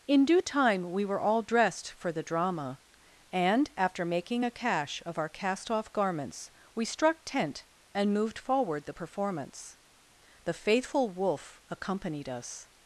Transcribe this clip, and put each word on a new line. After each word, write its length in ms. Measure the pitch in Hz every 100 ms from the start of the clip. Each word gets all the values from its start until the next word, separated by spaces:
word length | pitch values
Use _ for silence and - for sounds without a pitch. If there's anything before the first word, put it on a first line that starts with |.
| -
In 180 | 277
due 160 | 277 349
time 500 | - 285 254 190 175
we 140 | 185
were 140 | 202 196
all 220 | 202 226
dressed 500 | 208 233 214 - -
for 200 | - 180
the 120 | 160
drama; 560 | 156 165 185 170 135 135 _ - - - -
and, 380 | 185 180 226 294 -
after 260 | 185 -
making 420 | 170 175 - 240
a 80 | 240
cache 520 | - 240 185 143 -
of 120 | 170 165
our 120 | 156
cast 400 | - 196 190 -
off 220 | 220 220
garments, 580 | - 196 160 131 - - - -
we 120 | -
struck 320 | 226 - 311 320
tent, 400 | - 269 165 - - _ _
and 200 | 202 208
moved 260 | 208 220 -
forward 460 | - 269 214 147
the 80 | 147
performance. 880 | - 170 - 202 170 131 - - - _ _ _ _ - -
The 80 | -
faithful 560 | 170 - 240 254 294 233
Wolf 520 | 180 190 143 - - _
accompanied 580 | 170 - 190 185 151 135
us. 400 | 123 - - - _